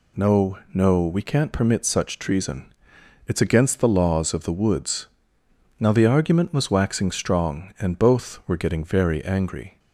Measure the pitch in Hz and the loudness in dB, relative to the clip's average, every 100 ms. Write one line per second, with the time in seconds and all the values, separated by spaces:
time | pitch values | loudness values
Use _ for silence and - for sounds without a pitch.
0 | _ - 101 104 95 98 - 92 95 90 | _ -2 2 4 2 -4 -8 0 2 2
1 | 85 95 - 147 151 - 113 117 - - | 0 -4 -2 -2 -2 -2 0 0 0 -2
2 | - - - 98 90 67 - _ _ - | -4 -8 -4 -2 -2 -10 -14 _ _ -20
3 | - _ - 110 98 117 135 - 123 95 | -20 _ -8 -2 4 4 4 2 2 4
4 | 87 80 80 82 - 87 110 80 - - | 2 0 -2 -4 -6 -2 0 0 -4 -10
5 | - _ _ _ _ _ _ _ 107 110 | -12 _ _ _ _ _ _ _ 2 4
6 | 110 139 160 170 170 139 - 98 98 - | 4 2 2 0 0 -4 0 0 0 -2
7 | 95 - - 90 85 73 92 - 95 87 | -4 -4 -2 0 0 -6 -14 -6 -6 2
8 | 113 123 - - - 87 82 82 78 92 | 4 4 -2 -16 -6 -4 -2 -4 -2 0
9 | 87 78 - 95 92 - - _ _ | 0 -2 -2 -4 -4 -8 -16 _ _